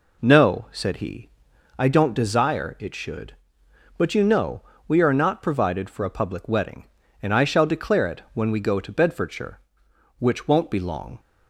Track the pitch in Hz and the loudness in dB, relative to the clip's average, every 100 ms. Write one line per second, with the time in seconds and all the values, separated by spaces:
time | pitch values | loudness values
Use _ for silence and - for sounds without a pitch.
0 | _ _ 117 147 117 90 - - 101 - | _ _ 6 6 6 2 -10 -6 -6 -6
1 | 85 76 - _ _ _ _ - 135 156 | -10 -12 -18 _ _ _ _ -2 2 4
2 | 151 107 110 117 135 117 73 - 101 - | 2 0 0 2 0 -2 -6 -8 -12 -10
3 | - 78 - - _ _ _ _ _ - | -10 -10 -14 -20 _ _ _ _ _ -4
4 | 170 214 202 214 82 - - _ - 160 | 0 2 4 2 0 -6 -16 _ 0 2
5 | 160 135 165 - - 139 95 90 95 - | 4 4 0 -2 -4 0 0 0 -6 -6
6 | 98 - 92 90 - 110 90 - - _ | -8 -4 -6 -6 -2 -2 -2 -10 -20 _
7 | _ _ 98 107 143 170 156 160 - 202 | _ _ 0 0 2 2 0 -2 0 0
8 | 92 78 - 117 110 110 107 98 - 104 | 0 -6 -10 -4 -2 -2 -2 -2 -4 0
9 | 170 - 87 - - - _ _ _ _ | 0 0 -8 -6 -14 -14 _ _ _ _
10 | _ _ 120 120 - 151 165 101 87 76 | _ _ 0 0 2 0 2 -4 -4 -8
11 | 50 127 _ _ | -10 -18 _ _